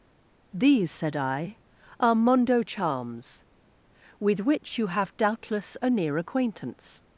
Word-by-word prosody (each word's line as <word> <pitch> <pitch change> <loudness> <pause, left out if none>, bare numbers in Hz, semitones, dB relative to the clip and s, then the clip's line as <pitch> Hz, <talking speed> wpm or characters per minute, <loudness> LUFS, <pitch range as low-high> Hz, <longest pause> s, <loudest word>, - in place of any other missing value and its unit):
"These," 240 - +5
said 155 -2 -1
I, 145 +9 -3 0.4
"are 235 -2 +5
mondo 245 +1 +4
charms, 130 - -4 0.8
with 205 -1 +1
which 295 +1 0
you 225 - +1
have 195 0 -2
doubtless 210 -1 -1
a 255 - +1
near 165 -10 +1
acquaintance?" 205 - -4
205 Hz, 115 wpm, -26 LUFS, 155-235 Hz, 0.8 s, These